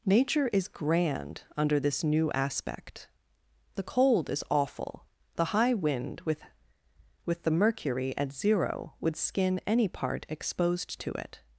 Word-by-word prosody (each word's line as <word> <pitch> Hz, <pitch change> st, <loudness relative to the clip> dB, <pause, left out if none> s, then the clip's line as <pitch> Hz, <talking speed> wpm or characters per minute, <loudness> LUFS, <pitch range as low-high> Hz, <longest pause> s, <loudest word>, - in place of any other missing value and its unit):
Nature 260 Hz, +7 st, +4 dB
is 195 Hz, -3 st, +2 dB
grand 160 Hz, 0 st, -1 dB
under 150 Hz, -1 st, +3 dB
this 145 Hz, +1 st, 0 dB
new 155 Hz, 0 st, +2 dB
aspect. 135 Hz, 0 st, -4 dB, 0.7 s
The 195 Hz, -, -3 dB
cold 250 Hz, -, +3 dB
is 140 Hz, -, -1 dB
awful; 145 Hz, -2 st, -1 dB, 0.3 s
the 165 Hz, -1 st, 0 dB
high 240 Hz, +4 st, +4 dB
wind 150 Hz, -, -2 dB
with 155 Hz, -1 st, -1 dB, 0.9 s
with 170 Hz, 0 st, -2 dB
the 160 Hz, -, +2 dB
mercury 155 Hz, -, +1 dB
at 140 Hz, -1 st, -1 dB
zero 205 Hz, +7 st, 0 dB
would 160 Hz, -1 st, 0 dB
skin 185 Hz, +1 st, +1 dB
any 220 Hz, -2 st, +3 dB
part -, -, -4 dB
exposed 175 Hz, +3 st, -1 dB
to -, -, -4 dB
it. -, -, -8 dB
165 Hz, 140 wpm, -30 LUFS, 150-205 Hz, 0.9 s, Nature